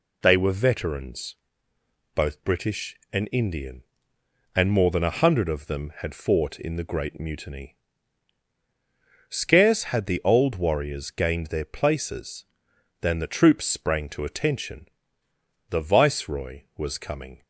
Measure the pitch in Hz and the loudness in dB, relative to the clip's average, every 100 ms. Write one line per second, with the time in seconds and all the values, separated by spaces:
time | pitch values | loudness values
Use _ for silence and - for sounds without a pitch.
0 | _ _ 98 92 95 95 127 117 85 71 | _ _ 6 6 4 2 2 2 -2 -6
1 | 65 58 - - _ _ _ _ _ _ | -8 -12 -16 -18 _ _ _ _ _ _
2 | _ - 76 - - 90 110 104 - - | _ 0 0 -2 -2 -2 -2 -6 -10 -16
3 | _ 101 104 127 110 82 67 64 _ _ | _ -4 -2 0 0 -2 -8 -12 _ _
4 | _ _ _ _ _ 92 92 101 90 85 | _ _ _ _ _ 0 2 4 4 4
5 | 82 - 165 143 82 76 - 73 73 - | 0 2 2 4 0 -4 -4 -6 -6 -8
6 | 90 - - 92 73 - 76 82 82 80 | -10 -6 2 2 2 -4 -8 -6 -4 -4
7 | 73 - 80 76 - 69 67 _ _ _ | -6 -8 -8 -8 -10 -12 -14 _ _ _
8 | _ _ _ _ _ _ _ _ _ _ | _ _ _ _ _ _ _ _ _ _
9 | _ _ _ - - - 208 220 - 120 | _ _ _ -8 2 4 6 2 -2 -4
10 | 95 90 92 117 139 98 85 76 73 71 | 0 0 4 4 2 0 0 0 -4 -8
11 | - - 85 82 78 78 76 - 147 151 | -10 -2 -2 0 -2 -6 -6 -2 0 0
12 | - 58 - - _ _ _ _ _ _ | -4 -10 -10 -16 _ _ _ _ _ _
13 | 87 82 80 - 165 - - - 78 80 | -2 -2 -4 6 6 6 -4 -4 -2 -2
14 | 73 - 73 - 156 139 - - - _ | -2 -6 -6 -2 -2 -2 -8 -14 -18 _
15 | _ _ _ _ _ _ _ 82 76 101 | _ _ _ _ _ _ _ -4 4 6
16 | 147 - - 71 65 67 _ - 76 - | 6 2 -6 -6 -6 -14 _ -8 -6 -6
17 | - 71 64 65 | -10 -10 -10 -18